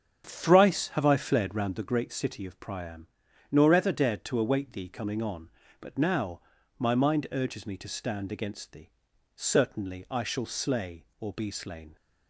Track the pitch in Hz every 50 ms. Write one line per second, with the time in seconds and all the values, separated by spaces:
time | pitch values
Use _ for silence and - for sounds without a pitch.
0 | _ _ _ _ - - - - - 160 175 185 202 202 180 - - - - 151
1 | 139 147 143 127 - - 143 120 98 92 98 107 101 98 90 113 107 - 127 120
2 | 123 123 - - - 131 - - 95 92 - _ - - 101 90 87 82 82 80
3 | 82 _ _ _ _ _ _ _ _ _ 143 147 147 151 170 185 180 202 151 -
4 | 143 123 107 95 _ - 131 117 110 110 135 139 139 - - 101 92 87 - -
5 | 110 104 104 110 113 107 92 82 82 82 _ _ _ _ _ _ - - - 131
6 | 147 180 190 151 107 90 85 - _ _ _ _ _ _ _ _ 127 117 120 123
7 | 135 147 156 151 143 - - 135 131 127 - 110 - 107 98 92 - 101 - -
8 | - 123 104 101 98 92 107 101 110 104 101 - - _ - 78 78 _ _ _
9 | _ _ _ _ _ _ _ - - - - 156 127 - - 113 101 92 92 92
10 | - _ 131 123 110 - - 135 113 - - - - 147 131 117 95 90 85 80
11 | - _ _ _ 113 104 90 - 110 101 92 - - 98 87 80 80 76 80 _
12 | _ _ _ _ _